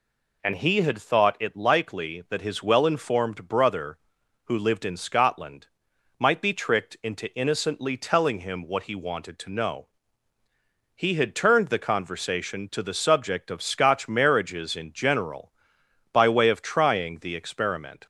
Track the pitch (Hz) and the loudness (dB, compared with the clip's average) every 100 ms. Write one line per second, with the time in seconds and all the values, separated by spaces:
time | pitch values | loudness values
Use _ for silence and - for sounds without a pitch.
0 | _ _ _ _ 101 95 156 202 160 110 | _ _ _ _ -6 -2 0 2 0 -2
1 | - 117 104 - 107 104 110 160 160 95 | 0 4 4 2 -8 -2 2 2 0 -8
2 | 80 85 - 101 104 95 98 117 160 147 | -8 -10 -8 -6 -4 -4 4 4 4 -2
3 | - 120 117 104 90 113 131 92 73 78 | -2 0 0 -6 -2 2 2 2 -8 -14
4 | _ _ _ _ - 117 107 110 101 87 | _ _ _ _ -6 -2 0 0 -4 -6
5 | - 120 123 - 76 69 _ _ _ _ | -2 2 2 0 -14 -14 _ _ _ _
6 | _ _ 127 147 202 196 - 113 - - | _ _ 0 2 -2 -4 0 0 0 -10
7 | 113 101 113 - 131 151 160 151 131 131 | -8 -6 -8 -4 -2 0 -2 -4 -6 -6
8 | - 170 160 101 92 92 82 95 - 101 | 0 2 2 -2 -6 -8 -4 -4 -4 -8
9 | 87 85 85 80 - 101 107 69 - _ | -6 -8 -10 -16 -8 -4 -4 -6 -14 _
10 | _ _ _ _ _ _ _ _ _ _ | _ _ _ _ _ _ _ _ _ _
11 | 185 165 147 - 202 233 190 113 - 104 | -2 0 -2 2 4 4 4 -2 0 -2
12 | 87 90 - 90 - 98 101 - 98 92 | -2 -6 -4 -4 -4 -8 -8 -6 -6 -2
13 | - 156 120 90 - 87 - - 135 135 | 2 2 2 -6 -6 -8 -8 2 4 2
14 | - 113 143 127 90 90 80 85 80 - | 0 2 4 2 0 -8 -8 -8 -10 -4
15 | 127 139 85 69 - _ _ _ _ _ | 0 0 -2 -10 -16 _ _ _ _ _
16 | _ 117 113 117 113 107 - - 156 104 | _ 4 6 6 4 2 -2 2 2 2
17 | 85 80 90 85 - - 107 85 71 - | -2 -8 -8 -8 -10 -4 -2 -2 -8 -18